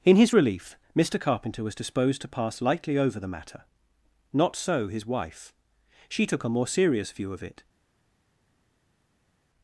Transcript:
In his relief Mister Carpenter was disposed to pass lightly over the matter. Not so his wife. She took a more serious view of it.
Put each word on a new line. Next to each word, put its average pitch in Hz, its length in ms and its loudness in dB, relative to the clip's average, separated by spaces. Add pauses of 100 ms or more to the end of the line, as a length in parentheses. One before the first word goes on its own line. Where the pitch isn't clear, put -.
In 180 120 8
his 226 180 8
relief 127 460 2 (180)
Mister 165 240 2
Carpenter 117 420 -2
was 107 140 -6
disposed 135 460 -2
to - 80 -14
pass 113 320 -6
lightly 143 360 -2
over 131 220 0
the 95 80 -8
matter. - 360 -12 (680)
Not 156 240 0
so 135 320 -2
his 104 180 -8
wife. 110 480 -8 (540)
She - 180 0
took 180 200 -4
a 117 40 -2
more 120 180 0
serious 139 440 0
view 98 220 -8
of 85 100 -12
it. - 200 -16 (2000)